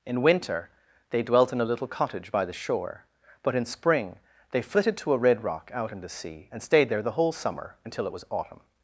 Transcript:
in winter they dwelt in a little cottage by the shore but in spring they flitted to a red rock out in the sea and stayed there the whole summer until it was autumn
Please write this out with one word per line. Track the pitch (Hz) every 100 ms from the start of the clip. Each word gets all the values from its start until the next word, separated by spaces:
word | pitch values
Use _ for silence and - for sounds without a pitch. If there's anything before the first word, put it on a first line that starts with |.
in | - 123
winter | 139 180 - 85 87 _ _ _ _
they | 120
dwelt | 117 123 127
in | 127
a |
little | 113 117 131
cottage | - 147 98 90
by | 104
the | 90
shore | 90 - 113 87 - _ _ _ -
but | -
in | 123
spring | 117 - 165 151 95 92 _ _ _
they | 127
flitted | - 208 208 208
to | 165
a | 131
red | 123 113
rock | 107 80 -
out | 120 110
in | 101
the | 87
sea | - 85 80 92
and | 127
stayed | - 156 127
there | 107
the | 110
whole | 110 165
summer | 156 113 87 - -
until | 110 - 98
it |
was | 90 -
autumn | 92 82 - _ _